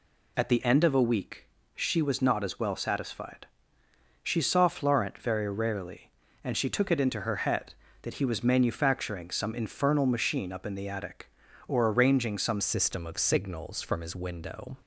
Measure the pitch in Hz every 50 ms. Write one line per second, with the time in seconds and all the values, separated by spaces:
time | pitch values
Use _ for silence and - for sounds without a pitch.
0 | _ _ _ _ _ _ _ 117 120 - 127 120 - 123 123 151 165 156 135 135
1 | 123 117 120 101 - _ - - - _ _ _ _ _ _ - - - - 165
2 | 151 143 131 - 131 127 117 107 101 92 - - 113 104 95 - - 113 104 101
3 | 95 - - - - - - - - _ _ _ _ _ _ _ _ _ _ _
4 | _ _ _ _ _ - - 165 143 - - 185 180 170 - - 143 143 143 127
5 | 101 101 - - - 123 113 107 104 101 101 104 113 113 107 101 90 87 92 -
6 | - _ _ _ _ _ _ _ - 131 113 - - 131 - - 202 - 170 143
7 | 135 131 - 107 - 117 107 90 - 143 120 - - - - - - - - -
8 | - 120 - - 143 123 117 95 117 120 127 127 127 120 110 - 147 135 131 -
9 | - - 104 92 85 90 - - 113 104 113 120 113 107 - - 139 139 151 147
10 | 139 127 123 113 - - - 135 98 90 95 92 - 104 98 98 98 98 98 98
11 | 92 92 - _ - _ _ _ - - - - - - 139 123 117 110 104 120
12 | 123 135 139 131 113 113 104 98 - - 107 104 - - - 98 - - - 92
13 | 85 82 82 - - - - - 98 98 87 82 78 82 - - - - - 85
14 | 82 82 - 95 90 90 87 85 82 82 - - - - 135 - -